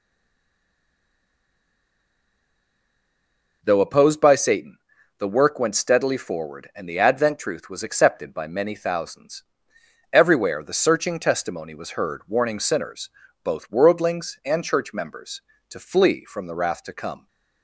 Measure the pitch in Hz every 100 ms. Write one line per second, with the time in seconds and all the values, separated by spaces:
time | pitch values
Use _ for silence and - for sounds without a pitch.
0 | _ _ _ _ _ _ _ _ _ _
1 | _ _ _ _ _ _ _ _ _ _
2 | _ _ _ _ _ _ _ _ _ _
3 | _ _ _ _ _ _ - 101 95 139
4 | 147 151 147 135 - 101 73 _ _ _
5 | _ _ 101 110 147 - 117 101 - 123
6 | 135 131 - 87 76 69 - - 87 85
7 | 110 135 147 147 - 82 - 92 107 -
8 | 151 - 73 80 78 90 101 104 101 87
9 | 78 - - - _ _ _ _ _ _
10 | _ 139 170 147 95 76 76 - - 160
11 | 180 170 165 123 - 85 78 76 85 -
12 | 85 71 - 113 120 104 - 151 58 57
13 | - _ _ _ 92 78 - 110 160 170
14 | 165 170 - - 135 165 - 147 117 101
15 | 82 67 - - _ _ _ - - 180
16 | 185 71 - 107 87 82 87 82 - -
17 | 101 71 _ _ _ _